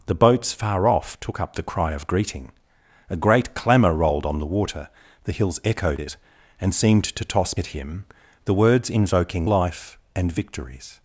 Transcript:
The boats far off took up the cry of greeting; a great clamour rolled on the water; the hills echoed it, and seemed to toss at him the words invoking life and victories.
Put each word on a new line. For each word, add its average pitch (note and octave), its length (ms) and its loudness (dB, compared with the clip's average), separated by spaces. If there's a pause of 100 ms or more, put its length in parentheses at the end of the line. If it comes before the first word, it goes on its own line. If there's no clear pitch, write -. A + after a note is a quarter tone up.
The F#2 100 -2
boats A#2+ 380 4
far G2+ 340 -2
off - 320 -2
took - 200 -10
up - 160 -8
the - 80 -6
cry E2 300 -4
of C#2+ 140 -10
greeting; D2 440 -4 (580)
a F#2+ 60 -4
great A2 380 2
clamour A#2 400 4
rolled D2+ 320 0
on D2 140 -2
the D2+ 60 -4
water; E2 440 -4 (340)
the - 80 -4
hills F#2+ 320 -2
echoed D#2+ 380 -2
it, D2 180 -10 (440)
and F#2 140 0
seemed A2 300 4
to - 200 -8
toss - 340 -2
at - 80 -6
him D2+ 380 -10 (400)
the G#2 80 0
words A#2 360 4
invoking F#2 580 0
life F2+ 540 0 (160)
and F2+ 180 -2
victories. C2 600 -10 (100)